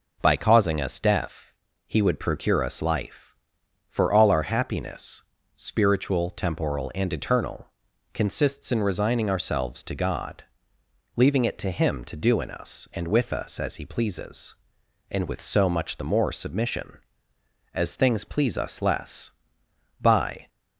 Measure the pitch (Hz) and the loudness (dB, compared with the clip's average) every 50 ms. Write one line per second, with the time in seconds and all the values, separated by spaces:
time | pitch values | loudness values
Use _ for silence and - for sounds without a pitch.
0 | _ _ _ _ - 80 76 - - 110 113 117 98 87 78 76 69 64 - - | _ _ _ _ 2 2 2 2 4 6 6 6 6 4 0 0 -2 -2 -2 2
1 | - 104 104 80 - - - - - _ _ _ _ _ _ _ _ _ - 110 | 2 2 2 2 0 -6 -14 -20 -20 _ _ _ _ _ _ _ _ _ 0 2
2 | 101 95 85 - - 87 78 - - 107 101 73 64 64 - - 80 82 80 67 | 2 2 0 0 -2 -4 -4 -2 0 0 2 2 2 0 -2 0 0 0 0 -2
3 | 55 - - - - _ _ _ _ _ _ _ _ _ _ _ _ _ - - | -4 -8 -16 -20 -20 _ _ _ _ _ _ _ _ _ _ _ _ _ -2 0
4 | 92 - - 107 110 104 90 78 76 - 113 117 123 - 110 82 62 52 50 - | 0 4 6 6 6 6 4 2 0 0 -2 -2 -2 -2 -4 -6 -6 -8 -8 -6
5 | - - - - _ _ _ _ _ _ _ - - - - 117 104 101 101 95 | -6 -6 -6 -8 _ _ _ _ _ _ _ -10 -10 -4 0 2 4 4 4 2
6 | - - 98 87 87 87 - - - 87 82 82 82 73 73 71 65 65 - 92 | 0 -2 0 0 0 -2 -4 -2 -2 -2 -2 -2 -2 -2 -2 -2 -4 -4 -4 -4
7 | 95 90 80 76 - - 123 123 87 58 52 - - _ _ _ _ _ _ _ | -2 -2 -2 -4 -2 0 0 0 0 -2 -8 -10 -16 _ _ _ _ _ _ _
8 | _ _ _ - 107 101 - - 147 139 - - - - 127 113 104 101 95 101 | _ _ _ -2 0 0 2 2 2 2 0 -2 -2 0 0 2 2 0 0 0
9 | 104 113 120 117 110 101 95 90 - - 80 67 65 62 - - - - 78 - | 0 0 0 0 0 0 0 0 0 -2 0 0 -2 -2 -4 -4 -4 -4 -4 -2
10 | 90 95 87 58 50 - - - - _ _ _ _ _ _ _ _ _ _ _ | -2 -2 -2 -2 -6 -8 -12 -16 -20 _ _ _ _ _ _ _ _ _ _ _
11 | _ _ _ - 127 143 139 135 120 107 - - - 95 87 - 165 131 76 64 | _ _ _ 4 4 4 6 4 0 0 -2 -2 -4 -4 0 0 0 0 0 -2
12 | 58 - - 78 85 113 120 85 65 52 50 - - - - - - - - - | -6 -8 -8 0 2 2 2 2 0 -4 -8 -10 -6 -6 -6 -6 -6 -8 -6 -6
13 | 85 82 98 117 120 - - 57 - - - - 73 65 - - 71 - - 120 | -2 0 0 0 0 0 -4 -6 -2 -4 -2 -2 -2 -2 -4 -6 -8 -6 -2 -2
14 | 120 107 - - - - - - - - - _ _ _ _ _ _ _ _ _ | 0 0 -2 -4 -6 -6 -6 -6 -6 -6 -8 _ _ _ _ _ _ _ _ _
15 | _ _ - 98 90 73 65 - - - - 107 98 90 87 85 78 - - - | _ _ -4 -4 -2 -2 -4 -2 -2 2 4 4 4 4 2 0 -2 -4 -6 -6
16 | 73 73 95 113 107 71 - - - 78 73 101 117 - - - - - - - | -4 -2 0 0 0 0 -2 -4 -6 -4 -2 -4 -4 -2 -4 -6 -8 -10 -18 -20
17 | _ _ _ _ _ _ _ _ _ _ _ _ _ _ _ 87 87 85 - - | _ _ _ _ _ _ _ _ _ _ _ _ _ _ _ -2 -2 -2 0 2
18 | 135 127 117 104 - _ - 151 147 117 76 60 55 - - - 95 101 78 - | 2 2 2 0 -4 _ -2 -2 0 0 0 -4 -4 -4 -4 -2 0 0 0 -2
19 | - - - - - - _ _ _ _ _ _ _ _ _ _ _ _ _ _ | -4 -4 -4 -4 -4 -6 _ _ _ _ _ _ _ _ _ _ _ _ _ _
20 | - 113 113 95 64 50 - - - _ _ _ _ _ _ | 2 4 4 4 0 -4 -8 -12 -16 _ _ _ _ _ _